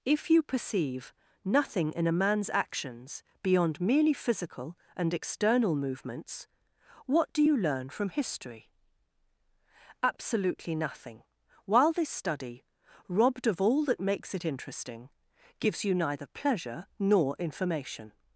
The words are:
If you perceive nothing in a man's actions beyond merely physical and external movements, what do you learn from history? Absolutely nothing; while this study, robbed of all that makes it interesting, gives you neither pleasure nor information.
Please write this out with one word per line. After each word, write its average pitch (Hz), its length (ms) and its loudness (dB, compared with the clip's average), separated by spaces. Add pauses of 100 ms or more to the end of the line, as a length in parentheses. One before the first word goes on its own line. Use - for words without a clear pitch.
If 294 260 0
you 320 100 8
perceive 151 720 -4 (320)
nothing 185 480 2
in 165 140 0
a 165 100 2
man's 202 320 0
actions 131 720 -6 (220)
beyond 175 360 4
merely 285 340 4
physical 170 640 -4 (200)
and 165 180 0
external 214 640 0
movements, 135 720 -6 (580)
what 302 280 0
do 302 100 4
you 302 160 6
learn 139 320 0
from 202 220 -4
history? - 600 -6 (1300)
Absolutely 185 720 0
nothing; 139 480 -6 (420)
while 262 280 4
this 330 180 -2
study, 135 520 -6 (460)
robbed 233 380 2
of 190 120 0
all 262 260 2
that 202 260 0
makes - 240 -6
it 175 100 -6
interesting, 131 640 -8 (500)
gives - 240 -2
you 196 120 2
neither 147 320 0
pleasure 175 580 -4 (140)
nor 196 400 4
information. 156 720 -4 (220)